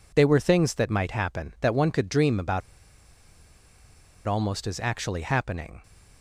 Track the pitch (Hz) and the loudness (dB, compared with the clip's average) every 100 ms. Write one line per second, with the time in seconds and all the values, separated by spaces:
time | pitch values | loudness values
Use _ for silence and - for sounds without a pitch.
0 | - - 143 147 - 175 156 - 117 104 | 0 2 6 4 4 4 2 0 0 0
1 | 92 110 92 90 73 - 120 117 156 - | -2 -2 -4 -4 -10 -2 0 2 0 0
2 | 98 143 151 107 87 92 - - - - | 0 2 2 0 -2 -4 -4 -20 -20 -20
3 | - - - - - - - - - - | -20 -20 -20 -20 -20 -20 -20 -20 -20 -20
4 | - - 107 104 104 95 107 92 117 113 | -20 -10 -4 -2 -2 -2 -6 -4 -6 -4
5 | - 87 82 135 - 90 - - - - | -6 -6 -2 -2 -2 -8 -10 -16 -20 -20
6 | - - | -20 -20